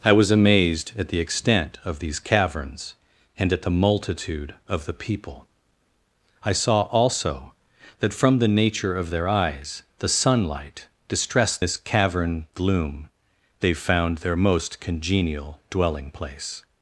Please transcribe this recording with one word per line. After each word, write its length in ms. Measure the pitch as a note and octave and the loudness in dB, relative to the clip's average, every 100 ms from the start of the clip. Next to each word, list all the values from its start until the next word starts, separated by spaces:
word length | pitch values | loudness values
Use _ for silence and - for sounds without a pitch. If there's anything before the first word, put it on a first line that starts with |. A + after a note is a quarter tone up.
I 100 | A2 | 6
was 180 | G#2 G2+ | 6 6
amazed 640 | G#2+ G#2 G2+ F2 D#2+ - G#2 | 6 6 6 4 0 -6 -8
at 120 | F2+ | -4
the 100 | E2+ | -2
extent 580 | E2+ - - G#2+ E2+ - | -2 -2 0 0 0 -8
of 140 | F#2+ D#2 | -10 -6
these 200 | E2 D2+ | -6 -8
caverns, 760 | - G#2+ F#2 D#2+ C#2 C2+ - - _ _ _ - | 0 2 2 -2 -10 -12 -18 -20 _ _ _ -2
and 160 | F#2 | 0
at 80 | F2+ | 0
the 80 | G2 | 0
multitude 840 | F2+ G2+ G#2 - F2 - D#2 D2 - - | 2 4 2 -2 -8 -6 -8 -10 -14 -8
of 180 | F#2 | -6
the 100 | - | -6
people. 500 | - - G2+ - C#2+ _ _ _ _ _ _ _ _ _ _ | -10 -6 -6 -8 -16 _ _ _ _ _ _ _ _ _ _
I 100 | A2 | -2
saw 280 | F#2+ - G#2+ | 0 2 2
also 720 | G2+ A2+ B2 - F2 C2+ - _ _ _ - _ | 2 2 2 0 -4 -6 -12 _ _ _ -20 _
that 140 | G#2+ | -4
from 260 | - C#3 C3 | 2 2 4
the 80 | A2+ | 4
nature 480 | G#2 A2 - G2 | 4 2 0 -4
of 160 | F#2 E2 | -2 -2
their 180 | E2+ F2+ | -2 0
eyes 540 | G#2 F2 C#2 D2 - _ _ | 0 0 -4 -14 -16 _ _
the 100 | G2+ | -2
sunlight 760 | - C3+ B2 F2 C#2 C#2+ - - _ _ | 2 2 2 0 -4 -10 -18 -20 _ _
distressed 540 | G2 - C3 G#2+ - | -6 0 0 0 0
this 180 | F2+ - | -4 -4
cavern 680 | - A2 G2 F2 E2+ E2 D#2+ | -2 0 2 0 -2 -4 -8
gloom 540 | - F#2 F#2 D2+ C#2+ D2+ _ _ _ _ _ | -4 0 0 -2 -8 -16 _ _ _ _ _
they 140 | F#2 | -2
found 460 | D#2+ - F2 E2+ E2 | 0 0 2 2 -2
their 180 | F2+ E2+ | -2 2
most 420 | G2 F2 - - | 2 2 -2 -10
congenial 800 | - E2 E2 G2 E2+ D2 D2 D#2 _ | -8 -6 -2 0 0 -4 -10 -16 _
dwelling 400 | F#2 E2+ D2 C#2 | -2 0 -2 -10
place. 540 | - C#2 C#2 - - _ _ | -12 -12 -12 -14 -14 _ _